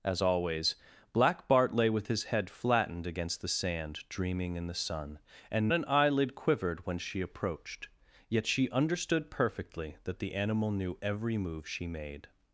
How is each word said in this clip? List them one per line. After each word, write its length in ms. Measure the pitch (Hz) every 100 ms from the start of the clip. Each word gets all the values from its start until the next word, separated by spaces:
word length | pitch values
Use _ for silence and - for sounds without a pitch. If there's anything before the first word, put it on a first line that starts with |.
As 180 | 98 90
always, 540 | 92 90 87 80 82 - - - _
Black 340 | 113 131 180 -
Bart 260 | 131 127
lay 160 | 117 113
with 180 | 110 98
his 180 | 110
head 240 | - 110 95
flattened 560 | - 123 117 104 87
against 360 | 85 85 85 -
the 60 | 87
sand, 560 | - 92 82 78 78 -
dreaming 460 | - 90 90 90
in 120 | 87 85
the 60 |
sun, 460 | 85 - 80 76 76 _ - -
and 200 | 110 107
an 120 | 170 -
eyelid 480 | 143 147 139 135
quivered 520 | - - 147 90 80 -
when 120 | 87
she 220 | - 98
approached, 680 | 90 - 98 78 - - - _ _ - _
yet 180 | 110 110
she 240 | - 131
understood 600 | 127 156 170 - 165 156
perfectly 680 | - 117 - - - 78 -
that 140 | - 90
the 160 | 98
animal 360 | 98 104 110 107
knew 280 | 101 92 -
every 340 | 104 104 113 110
move 320 | 92 80 -
she 180 | - 85
made. 420 | 82 73 71 - _ _